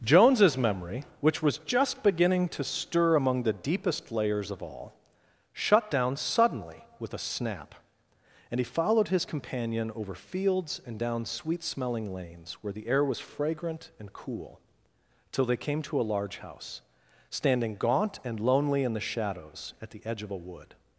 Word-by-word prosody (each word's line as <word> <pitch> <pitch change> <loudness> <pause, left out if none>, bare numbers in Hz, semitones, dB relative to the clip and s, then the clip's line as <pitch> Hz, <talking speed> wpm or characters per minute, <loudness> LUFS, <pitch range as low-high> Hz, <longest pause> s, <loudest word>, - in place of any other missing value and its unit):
Jones's 190 - +8
memory, 105 0 -1 0.2
which 155 +1 +2
was 150 -1 +3
just 265 - +1
beginning 180 -3 +4
to - - -4
stir 170 -1 +2
among 130 -4 +2
the 110 -4 0
deepest 180 - -2
layers 105 -3 0
of - - -7
all, - - -11 0.6
shut 210 0 +4
down 130 -1 +1
suddenly 115 - +1
with - - -8
a - - -5
snap, - - -4 0.7
and 120 - -3
he - - +3
followed 210 - +2
his 185 -2 +2
companion 115 -5 -4
over 105 -4 -7
fields 185 -3 -2
and 115 -3 -9
down 115 0 -2
sweet 165 0 -3
smelling 120 - -3
lanes 85 -1 -10
where 105 -2 -4
the 110 +2 -11
air 140 +3 +4
was 135 - -1
fragrant 160 +2 -4
and 100 -2 -13
cool, - - -10 0.7
till 135 - +3
they 125 -1 +1
came 150 +1 -2
to - - -2
a 110 -2 0
large 100 -1 -3
house, - - -11 0.5
standing 120 -5 +1
gaunt 135 - +1
and 115 -4 -5
lonely 140 +4 +3
in 120 -3 0
the 110 - -3
shadows 95 -10 -5
at - - -11
the - - -15
edge 115 -2 -4
of 105 -1 -9
a 95 - -4
wood. 90 0 -14
130 Hz, 170 wpm, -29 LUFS, 110-165 Hz, 0.7 s, Jones's